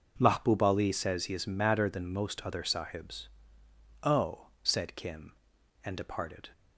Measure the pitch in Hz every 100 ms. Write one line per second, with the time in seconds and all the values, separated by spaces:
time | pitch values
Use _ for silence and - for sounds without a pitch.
0 | _ - 123 101 - 104 104 98 101 95
1 | 98 90 95 92 - 98 107 110 104 92
2 | 90 95 104 - - 90 - 85 80 85
3 | - - - - - - - - - -
4 | 143 143 85 - - _ - - 85 -
5 | 90 78 - _ _ _ _ _ - 92
6 | - - 85 - - _ _